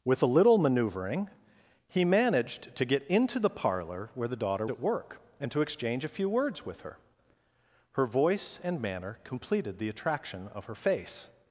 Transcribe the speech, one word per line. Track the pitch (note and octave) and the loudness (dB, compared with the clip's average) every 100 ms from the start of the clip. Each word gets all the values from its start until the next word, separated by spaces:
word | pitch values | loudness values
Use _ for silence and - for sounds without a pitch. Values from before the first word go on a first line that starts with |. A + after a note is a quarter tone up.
With | B2+ C3 | 2 2
a | C3+ C#3 | 6 6
little | A3 A3 | 6 6
maneuvering | D3 B2 A2+ F#2 F#2+ D#3 G3+ - _ _ _ _ _ | 6 4 2 -2 -4 -4 -6 -12 _ _ _ _ _
he | F#3 | 2
managed | F3 G3 B3 C#3+ A#2 - - | 4 4 4 2 0 -8 -14
to | - | -4
get | B2+ C3+ | 0 0
into | - F#3+ B3+ B3+ | 2 2 2 2
the | G#3 | 0
parlor | - A2+ F#2 E2 F2+ A2 | 0 0 0 -4 -8 -8
where | C3 A#2+ | -4 -4
the | A#2+ | -2
daughter | G#2 G2 A2 | 0 0 -2
at | A#2+ | -2
work, | D#3+ A3+ - - - _ | -2 -2 -6 -20 -20 _
and | C3 | -4
to | C#3+ | 0
exchange | D3+ - A#2 B2 | -2 -2 -2 -2
a | D3 | -4
few | - F#3+ | -4 -2
words | A3+ C#4+ - G2+ | 0 -2 -4 -10
with | - | -10
her. | - - _ _ _ _ _ _ _ _ _ | -14 -16 _ _ _ _ _ _ _ _ _
Her | - B2+ | 0 2
voice | B2 D#3+ G3 - - | 4 2 2 -4 -8
and | F3+ E3+ | -6 -4
manner | G#2+ F#2 F#2 A2 | -4 -4 -8 -12
completed | - B2+ - G#3+ A2 F#2 | -10 -10 -2 -2 -2 -4
the | G#2+ | -6
attraction | G#2 E3 D3+ - F#2+ G2 | -2 -4 -4 -6 -12 -12
of | G#2 G#2+ | -12 -12
her | |
face. | G#2+ G3+ D3+ F2 - - _ _ | -2 0 0 -4 -12 -14 _ _